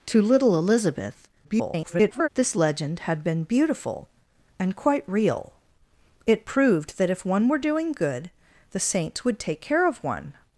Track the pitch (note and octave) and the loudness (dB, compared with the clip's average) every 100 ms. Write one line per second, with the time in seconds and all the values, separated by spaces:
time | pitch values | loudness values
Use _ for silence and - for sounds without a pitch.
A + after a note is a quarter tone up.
0 | - A3+ G#3+ C4+ C4 E3 F3+ A3+ G3+ C3+ | 2 2 4 4 4 4 2 2 2 -2
1 | G2 - _ _ _ G#3+ A#3+ E3 D#3+ F3 | -10 -12 _ _ _ -4 -2 -6 -4 2
2 | - B3+ D#4+ - B3 - D#3 D3+ D3 E3+ | 2 2 -2 0 0 2 0 0 -4 -6
3 | - D#3+ E3 E3 D#3+ A#3+ D#4 C4+ B2 D#2+ | -4 -4 -2 -2 0 0 2 -2 -6 -10
4 | - _ _ _ _ - F#3 F#3+ D4 C#4+ | -14 _ _ _ _ -6 -6 0 0 0
5 | - G3+ G3+ A2+ - _ _ _ _ _ | -2 0 0 0 -8 _ _ _ _ _
6 | _ _ - A3 - C4+ C4+ E3+ D3+ - | _ _ 0 0 0 2 4 2 -2 -2
7 | F3+ F#3 F#3 F#3+ A#3+ D4+ D4+ D#4 E4 D4 | -2 -2 -2 0 2 0 0 -2 -4 -2
8 | D3+ B2+ F3 _ _ _ _ G3 - F#3 | -4 -4 -12 _ _ _ _ -6 -2 -2
9 | D#3+ - B3 G#3 - D3+ - D4+ F4+ B3 | -4 -4 -4 -4 -6 -8 -2 0 0 -2
10 | D3 F2 D3 - _ | -6 -6 -10 -18 _